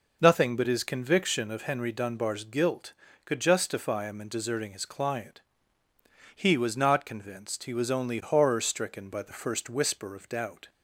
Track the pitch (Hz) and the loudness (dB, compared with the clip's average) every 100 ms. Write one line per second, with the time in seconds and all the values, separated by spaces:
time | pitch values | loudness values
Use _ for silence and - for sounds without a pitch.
0 | _ _ 165 170 127 120 123 120 - 131 | _ _ 6 8 2 2 0 0 -2 -6
1 | 123 185 185 - 107 110 - 127 120 113 | 2 2 2 -4 -4 -6 -4 -4 -4 -2
2 | 120 117 113 104 110 131 170 202 - _ | -4 -2 -2 -2 -4 0 0 0 -14 _
3 | - - - 139 160 180 - 127 - 107 | -20 -20 -8 0 4 4 2 -2 -2 -2
4 | 104 104 107 117 110 113 107 92 - - | -4 -10 -6 -4 -2 -4 -4 -10 -12 -4
5 | 139 135 120 - _ _ _ _ _ _ | -2 -2 -8 -20 _ _ _ _ _ _
6 | _ _ - - 196 143 120 113 139 139 | _ _ -20 0 4 4 2 2 4 2
7 | - 110 98 95 104 - - 117 120 131 | 0 -12 -12 -14 -12 -10 -6 -2 0 0
8 | 123 113 - 151 143 117 - - 107 - | -2 -4 2 6 6 4 0 -4 -6 -8
9 | 98 101 98 - 127 110 - 120 147 - | -8 -8 -8 -8 -6 -6 -4 -2 -2 -2
10 | 98 98 - 117 110 - - _ | -10 -12 -8 -6 -6 -10 -20 _